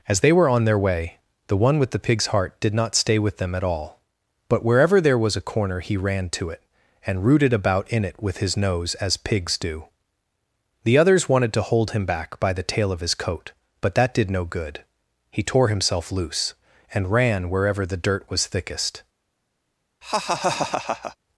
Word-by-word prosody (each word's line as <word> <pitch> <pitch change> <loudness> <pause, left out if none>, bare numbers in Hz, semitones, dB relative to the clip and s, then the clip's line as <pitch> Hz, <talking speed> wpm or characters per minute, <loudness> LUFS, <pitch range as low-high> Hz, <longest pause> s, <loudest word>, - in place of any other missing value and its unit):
As 100 -2 +2
they 145 - +7
were 175 +1 +6
on 120 -2 +3
their 110 -2 +3
way, 85 -4 -2 0.3
the 100 - 0
one 130 +8 +4
with 135 - +1
the 105 - -2
pig's 110 0 +1
heart 100 -4 -2
did 110 -2 0
not 115 -1 -1
stay 110 -2 +4
with 105 -1 -2
them 95 -1 -4
at 90 +1 -4
all, 85 -5 -5 0.5
but - - +1
wherever 140 +12 +6
there 145 -8 +4
was 110 -3 +1
a 100 - -4
corner 95 -2 -3
he 100 +4 -4
ran 95 -1 -3
to - - -4
it, - - -12 0.4
and 95 0 -3
rooted 140 0 +5
about 95 -3 0
in 115 -4 0
it 90 - -10
with 100 -4 -4
his 95 -1 -1
nose 85 -4 -1
as 100 -5 0
pigs 90 -7 -1
do. 80 -3 -7 1.0
The 115 +4 +5
others 185 +1 +6
wanted 125 -4 +3
to 110 - +1
hold 110 +1 0
him 105 -4 -2
back 90 -2 -5
by 100 -3 +1
the 95 0 -6
tail 105 0 -1
of 90 - -6
his 85 -1 +1
coat, - - -7 0.3
but - - -2
that 125 +1 +3
did 110 -6 0
no 95 -2 -2
good; 85 -3 -9 0.5
he - - -4
tore 130 -1 +3
himself 90 -5 0
loose, 90 -5 -2 0.4
and 95 -2 -3
ran 110 -7 +2
wherever 100 +1 0
the 95 +1 -6
dirt 95 +2 -2
was - - 0
thickest. - - -4
100 Hz, 195 wpm, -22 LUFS, 90-115 Hz, 1.0 s, they